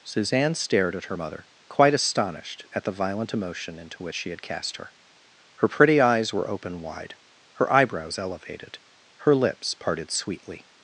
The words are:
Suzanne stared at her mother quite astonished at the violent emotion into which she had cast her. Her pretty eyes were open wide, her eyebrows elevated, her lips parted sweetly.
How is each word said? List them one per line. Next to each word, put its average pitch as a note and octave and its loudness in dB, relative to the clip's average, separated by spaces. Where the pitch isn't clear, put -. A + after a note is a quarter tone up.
Suzanne C3+ 0
stared F#2+ 2
at F2+ -8
her F#2+ -6
mother E2 -8
quite C#3+ 6
astonished - -4
at G#2+ -4
the G#2+ -2
violent G2 -2
emotion F2 -6
into E2 -14
which E2+ -8
she - -8
had E2+ -10
cast - -8
her. - -14
Her A2 2
pretty D3+ 6
eyes A#2 4
were G2+ -2
open F2+ -8
wide, E2 -12
her - 2
eyebrows G2+ 0
elevated, F2+ -10
her D3 6
lips - 0
parted D#2+ -4
sweetly. - -8